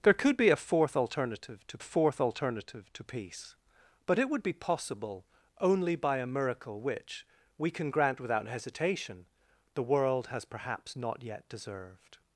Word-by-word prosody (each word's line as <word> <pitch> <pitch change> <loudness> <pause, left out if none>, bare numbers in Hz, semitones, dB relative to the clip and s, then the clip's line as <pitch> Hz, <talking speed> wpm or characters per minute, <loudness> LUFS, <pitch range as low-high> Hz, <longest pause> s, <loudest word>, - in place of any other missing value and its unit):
There 205 - +11
could 280 +7 +4
be 235 -4 +8
a - - +8
fourth 160 -5 +2
alternative 115 -4 -2
to - - -12
fourth 155 -3 +2
alternative 115 -4 -2
to - - -12
peace, 105 -9 -10 0.5
but 180 - +4
it 265 +3 +4
would 290 -7 -1
be 185 - 0
possible 105 - -4 0.4
only 185 -2 +4
by 140 -3 +1
a 125 - -3
miracle 125 -5 -3
which, - - -5 0.3
we 160 +2 +1
can 160 -4 -4
grant 140 -2 +3
without 115 -4 -1
hesitation, 125 - -3 0.5
the - - -1
world 130 -1 +2
has - - -6
perhaps - - -7
not 120 -1 -5
yet 110 -3 -11
deserved. 95 -4 -13
130 Hz, 160 wpm, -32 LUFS, 110-165 Hz, 0.5 s, There